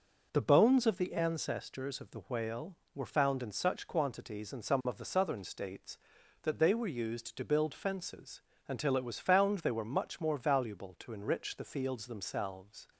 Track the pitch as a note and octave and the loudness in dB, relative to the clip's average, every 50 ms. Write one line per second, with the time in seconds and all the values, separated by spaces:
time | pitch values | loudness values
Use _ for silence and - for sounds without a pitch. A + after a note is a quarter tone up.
0 | _ _ _ _ _ _ - D3 G#2+ - C#3+ D#3+ G3+ B3 C4 B3+ - A3+ F#3 - | _ _ _ _ _ _ 0 0 6 8 8 10 10 8 6 6 4 2 0 0
1 | F#3 - E3+ D#3+ E3 E3 E3 D#3 - - A#2 A2 - - - C3+ C3 C#3 C3 - | -4 -2 0 0 0 0 -2 -2 -4 -4 -4 -4 -6 -8 -8 -6 -6 -6 -6 -8
2 | A#2+ - - A2+ - - C3 A#2 A2+ A2 A2+ A#2+ D3 G3 F3 _ _ _ _ C#3+ | -12 -10 -10 -12 -6 -4 -2 -2 -2 -2 -4 -6 -8 -10 -14 _ _ _ _ -8
3 | B2+ - - D3+ C#3 C#3 C3+ C3 B2+ G#2+ - - - F3+ - - - - - E3+ | -8 0 2 4 4 4 2 0 -2 -4 -6 0 0 0 0 0 -8 -4 0 0
4 | C#3+ C3+ A#2+ - - - A2 G#2 G#2+ - - A#2+ G2+ - D3 C3 - B2 A2 - | 0 0 -4 -8 -10 -8 -8 -8 -6 -6 -8 -10 0 0 0 2 2 -2 -4 -4
5 | A2 - - F#3 G3 F3 C3 G#2 F#2+ - - - G2+ F#2+ F#2+ - _ - - _ | -10 -2 0 0 0 2 -2 -6 -8 -10 -8 -6 -6 -6 -6 -10 _ -18 -18 _
6 | _ _ _ - _ _ _ _ - D#3 D3 G#2 D#3+ E3+ A3 A#3 A#3+ G3 C3+ A#2+ | _ _ _ -20 _ _ _ _ -4 -4 2 4 4 4 4 2 -2 -4 -2 -2
7 | A#2 A2 A#2 A#2+ - - - - B2+ F#2+ D3+ D3+ D#3 D#3 - - - G3 G3 F#3+ | -2 -2 -4 -6 -8 -10 -8 -8 0 2 2 2 2 0 -4 -4 -4 -4 -4 -4
8 | - - - - - - - - _ _ _ _ _ - C3+ - C#3+ D3 C3 C3 | -8 -10 -12 -12 -14 -16 -18 -20 _ _ _ _ _ -8 -6 -2 0 0 0 0
9 | B2+ A#2+ A2+ - - - F#3 F#3+ G3+ G3 G#3 F#3 - D3 A#2 A2 G#2+ A2 C3 F3+ | -2 -4 -8 -4 2 4 6 6 6 4 0 0 0 0 0 0 -2 0 -2 -2
10 | - - - - E3 D#3 D3+ C3 - D3+ C#3 C3+ B2+ A2+ G#2 F2 G2+ F#2 F2+ _ | -2 -2 -8 -4 -2 -2 -2 0 0 2 2 2 2 -2 -6 -8 -12 -14 -14 _
11 | - - A2+ G2+ G2+ A#2 D3+ - - - - - B2 - - C#3+ C3 C3 C3 A2+ | -12 -10 -10 -6 -2 -2 -2 -2 -4 -10 -8 -8 -10 -8 -4 -4 -2 -2 -4 -6
12 | - B2 A#2 G#2 - - - A#2+ G#2 G2 F#2+ F#2+ G2 G#2 - - - _ _ | -8 -10 -8 -8 -8 -4 -4 -2 -2 -2 -6 -10 -16 _ -20 -20 -20 _ _